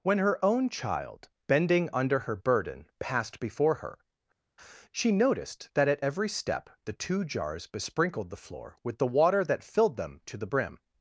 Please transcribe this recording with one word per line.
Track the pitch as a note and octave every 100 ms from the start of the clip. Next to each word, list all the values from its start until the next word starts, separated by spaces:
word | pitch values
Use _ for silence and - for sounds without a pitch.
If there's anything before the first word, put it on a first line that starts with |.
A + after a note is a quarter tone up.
When | F#3+ G3
her | G3 -
own | F#3+ A#3+ C4
child, | - A2+ D2+ C2 G1+ - _
bending | - C#3 E3+ F3 E3+
under | B2+ C3 C3+
her | B2+
burden, | G2+ C3 A#2+ D#2+ C2+ D2+ _
passed | - B2+ A2 -
before | A2+ - D3+
her, | D3+ - - _ _ _ _ _ _ - - -
she | - A#3
noticed | G3 C4 G#2 - - -
that | - C#3+
at | C#3+
every | C#3 D#3 G#3
step | - - C#2 - _
the | -
two | A2 - G3
jars | F3 - D2+ E2 -
besprinkled | G#2 - - F3 A#2 F#2
the | F#2
floor | - C#2+ A#1 _
with | A#2+ A#2
the | B2+
water | B2+ E3 G3
that | D#3+ C#3
filled | - - A3 G#2+
them | D#2+ C#2 -
to | G#2
the | G2+
brim. | C3+ G2+ - _ _